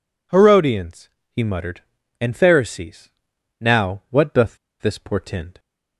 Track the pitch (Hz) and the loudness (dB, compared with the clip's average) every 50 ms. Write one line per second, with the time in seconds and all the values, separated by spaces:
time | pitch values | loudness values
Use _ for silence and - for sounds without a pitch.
0 | _ _ _ _ _ _ 180 185 208 208 208 196 160 143 113 98 87 87 - - | _ _ _ _ _ _ 2 4 6 6 6 4 2 0 -4 -4 -8 -10 -16 -20
1 | - _ _ _ _ _ _ 120 117 107 95 85 85 90 90 - _ _ _ _ | -20 _ _ _ _ _ _ -6 -4 -4 -4 -6 -8 -10 -12 -14 _ _ _ _
2 | _ _ _ _ 120 120 113 - 190 180 175 147 117 - - - 85 82 - - | _ _ _ _ -8 -6 -2 2 2 4 4 2 0 -4 -10 -14 -16 -16 -16 -20
3 | - _ _ _ _ _ _ _ _ _ _ _ 113 117 120 113 101 90 98 101 | -20 _ _ _ _ _ _ _ _ _ _ _ 0 0 2 2 0 -4 -6 -10
4 | _ _ 120 139 165 151 _ 127 117 104 _ _ _ _ _ _ - 107 - - | _ _ 0 0 0 2 _ 0 0 0 _ _ _ _ _ _ -6 -6 -6 -6
5 | _ - 104 95 _ - - 92 82 90 _ _ _ _ _ _ _ _ _ | _ -6 -6 -6 _ -8 -12 -12 -12 -14 _ _ _ _ _ _ _ _ _